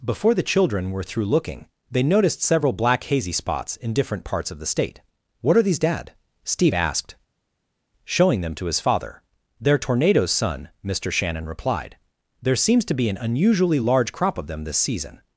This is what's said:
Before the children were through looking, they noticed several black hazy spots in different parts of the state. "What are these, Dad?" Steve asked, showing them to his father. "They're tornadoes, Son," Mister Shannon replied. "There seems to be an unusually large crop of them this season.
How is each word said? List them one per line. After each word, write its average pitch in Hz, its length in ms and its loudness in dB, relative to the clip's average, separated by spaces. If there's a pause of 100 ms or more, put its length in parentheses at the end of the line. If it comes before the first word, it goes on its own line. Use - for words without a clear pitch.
Before 123 300 2
the 196 80 2
children 104 480 0
were 92 140 -4
through 107 240 -2
looking, 90 400 -2 (240)
they 127 100 0
noticed 180 400 2
several 147 320 2
black 120 300 0
hazy 110 280 -2
spots - 440 -4
in 113 180 -6
different 107 300 -2
parts - 260 -4
of 78 80 -10
the 76 80 -12
state. - 360 -4 (400)
"What 170 140 2
are 226 60 6
these, 185 160 0
Dad?" - 360 -2 (300)
Steve 160 300 2
asked, 85 440 -2 (880)
showing 160 380 2
them 82 140 -4
to 92 100 -6
his 82 160 -4
father. 92 400 -2 (400)
"They're 143 160 4
tornadoes, 131 540 2
Son," 71 360 -4 (160)
Mister 95 260 -4
Shannon 80 360 -2
replied. 80 500 -6 (460)
"There 127 140 2
seems 233 280 4
to 165 100 -2
be 123 140 2
an 98 80 0
unusually 170 640 2
large 123 320 2
crop 180 260 -2
of 78 100 -8
them 78 180 -6
this 76 120 -4
season. - 440 -4 (140)